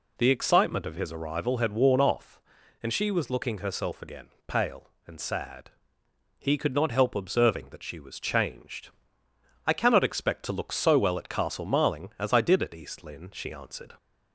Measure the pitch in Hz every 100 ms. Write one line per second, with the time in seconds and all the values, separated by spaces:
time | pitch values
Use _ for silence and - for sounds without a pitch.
0 | _ - 123 127 - 180 208 101 87 80
1 | 87 80 80 82 101 123 113 107 135 127
2 | 139 - - - _ _ _ _ 117 -
3 | 208 190 143 127 - 104 101 - 92 -
4 | 82 71 64 _ - 120 90 67 _ _
5 | - 82 - 95 69 65 - _ _ _
6 | _ _ _ _ - 147 147 131 156 120
7 | 127 104 95 - 120 - 71 - - 82
8 | 69 - - 117 95 60 - - - _
9 | _ _ _ _ _ _ - 160 240 226
10 | 131 - - - - 92 - - 170 147
11 | 98 90 - - 82 - 87 139 143 80
12 | 92 - 101 120 113 185 - 82 80 -
13 | 80 73 90 - 78 73 69 - - -
14 | _ _ _